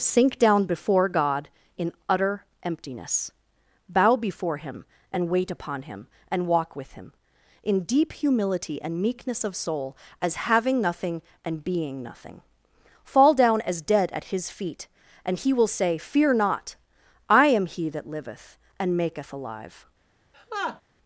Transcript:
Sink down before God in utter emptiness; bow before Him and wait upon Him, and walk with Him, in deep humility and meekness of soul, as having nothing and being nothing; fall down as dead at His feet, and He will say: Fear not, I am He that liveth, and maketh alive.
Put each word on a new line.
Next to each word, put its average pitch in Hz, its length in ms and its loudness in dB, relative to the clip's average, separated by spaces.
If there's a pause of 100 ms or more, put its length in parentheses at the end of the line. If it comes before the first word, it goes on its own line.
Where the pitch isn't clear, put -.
Sink - 380 2
down 208 240 4
before 185 440 0
God 147 420 -2 (280)
in 170 160 -4 (160)
utter 190 360 -2 (180)
emptiness; 135 680 -8 (580)
bow 190 280 4
before 190 420 -4
Him 139 260 -12 (300)
and 170 160 -2
wait 180 220 0
upon 143 320 -8
Him, 113 240 -12 (240)
and 180 160 -2
walk 170 280 -2
with 135 180 -12
Him, - 180 -16 (500)
in 190 220 0
deep 262 300 0
humility 196 680 -2
and 165 180 -4
meekness 240 440 -4
of 196 120 -4
soul, 143 440 -6 (240)
as - 260 -4
having 233 320 2
nothing 175 420 -2 (220)
and 160 220 -6
being 151 360 -4
nothing; - 380 -16 (640)
fall 277 300 6
down 240 260 4
as 170 220 -4
dead 196 320 2
at - 180 -8
His 185 180 -4
feet, - 380 -10 (380)
and 185 140 -2
He 269 120 0
will 240 160 4
say: 175 300 0
Fear 285 380 2
not, 196 420 -2 (500)
I 254 200 8
am 214 180 4
He 160 240 -6
that 147 180 -8
liveth, 139 480 -12 (240)
and 180 160 0
maketh 165 380 -4
alive. 113 560 -12 (1160)